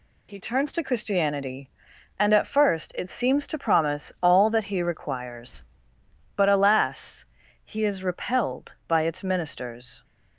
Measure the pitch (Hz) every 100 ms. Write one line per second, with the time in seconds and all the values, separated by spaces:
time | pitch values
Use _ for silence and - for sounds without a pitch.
0 | _ _ _ 196 - 247 285 - - 240
1 | - 190 151 147 135 131 135 _ _ -
2 | _ - 208 208 - 277 277 165 - -
3 | 180 - 247 285 - 294 - 180 151 147
4 | - - 180 185 214 220 208 190 175 165
5 | - 127 123 120 120 - - _ _ _
6 | _ _ _ - 196 202 196 214 135 139
7 | - - - _ _ _ - 214 214 190
8 | 185 180 - 247 147 127 - - _ 165
9 | 160 - 185 185 156 - 123 117 123 -
10 | _ _ _